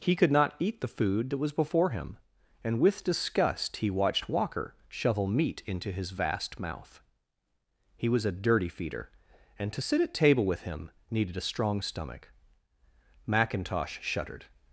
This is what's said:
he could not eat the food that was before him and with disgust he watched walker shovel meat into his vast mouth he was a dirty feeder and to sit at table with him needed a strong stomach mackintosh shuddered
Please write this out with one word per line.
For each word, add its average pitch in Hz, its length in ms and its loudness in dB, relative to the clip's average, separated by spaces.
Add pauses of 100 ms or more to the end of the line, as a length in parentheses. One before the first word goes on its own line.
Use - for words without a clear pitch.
he 180 140 2
could 165 160 6
not 147 280 4
eat 196 220 -2
the 123 60 -2
food 110 420 0
that 139 80 -2
was 143 160 -2
before 165 380 2
him 80 260 -6 (460)
and 113 160 0
with 185 240 4
disgust - 760 0
he 107 120 0
watched 95 400 0
walker - 460 -2 (140)
shovel 104 380 0
meat 117 380 0
into 95 260 -4
his 90 200 -4
vast 87 480 -4
mouth - 420 -8 (960)
he 120 120 0
was 117 160 2
a 101 60 2
dirty 98 380 2
feeder 69 420 -8 (460)
and 104 160 -2
to - 80 -6
sit 294 220 0
at 349 120 -2
table 143 320 6
with 90 180 -2
him 82 280 -8 (200)
needed 101 260 0
a 90 40 -4
strong 104 400 -2
stomach 69 500 -10 (960)
mackintosh 101 760 0
shuddered - 460 -6 (260)